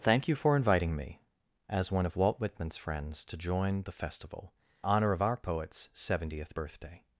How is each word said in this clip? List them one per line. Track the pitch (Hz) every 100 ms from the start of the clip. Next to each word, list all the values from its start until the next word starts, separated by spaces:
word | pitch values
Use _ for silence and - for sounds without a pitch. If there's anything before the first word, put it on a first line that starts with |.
Thank | - 120 151
you |
for | 147 151
inviting | 143 110 90 82
me, | 78 64 - _ _ _ _ -
as | 98 92
one | 95 90
of |
Walt | 87 95 -
Whitman's | 107 - 80
friends, | - - 76 73 76
to | - 78
join | 87 92 95 98
the | 92
festival | - 78 - - - 95 _ _ _
honor | 95 104 107
of | 90
our | 104 123
poet's | - 82 80 - -
seventieth | - - 87 82 78 76
birthday. | - 78 - 76 87 _